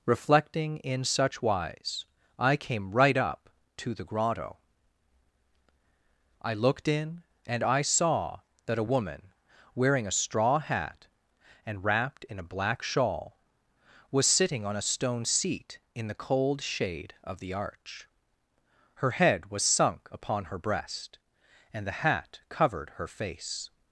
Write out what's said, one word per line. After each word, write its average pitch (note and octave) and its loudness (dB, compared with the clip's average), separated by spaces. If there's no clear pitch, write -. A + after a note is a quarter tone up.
Reflecting D#3 2
in C3 -4
such C3+ 0
wise - -2
I C3+ 4
came G2+ -6
right B2+ 6
up A2 -2
to A#2+ -4
the F#2+ -8
grotto. G#2+ -2
I A2+ -4
looked A#2+ 2
in D#3 -2
and A#2+ -2
I B2+ 2
saw C#3+ 2
that A2+ 0
a A2 0
woman, F#2+ -2
wearing B2+ 2
a F#2 -2
straw A#2+ 2
hat G#2+ -4
and G2+ -8
wrapped A2 0
in G2+ -10
a F2 -10
black G2+ -2
shawl, - -2
was C3+ 4
sitting D3+ 2
on G#2 -2
a G2+ -2
stone A#2+ -2
seat - -2
in A#2 -6
the G#2+ -8
cold C3+ 2
shade - -4
of F#2 -10
the F#2 -6
arch. - -8
Her C3 0
head G2+ 4
was G2+ -4
sunk - 2
upon G#2 -4
her F#2+ -8
breast, - -4
and G#2 -6
the G2 -6
hat A2 -2
covered F#2+ 0
her E2 -6
face. - -8